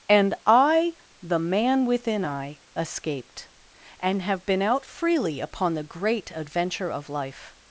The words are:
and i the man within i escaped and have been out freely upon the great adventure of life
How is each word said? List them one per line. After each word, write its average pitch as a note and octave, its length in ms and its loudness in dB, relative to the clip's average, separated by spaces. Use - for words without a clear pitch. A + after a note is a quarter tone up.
and G3+ 240 6
i D#4+ 480 4
the E3+ 160 -2
man A3 480 2
within A#3 400 0
i C#3+ 360 -6
escaped - 760 -6
and F#3+ 240 0
have F#3 240 -2
been F#3+ 160 2
out A#3+ 200 0
freely C4 560 0
upon E3 360 -2
the D3+ 80 -4
great G3 480 -4
adventure F3 580 -4
of C#3+ 180 -6
life C#3 480 -8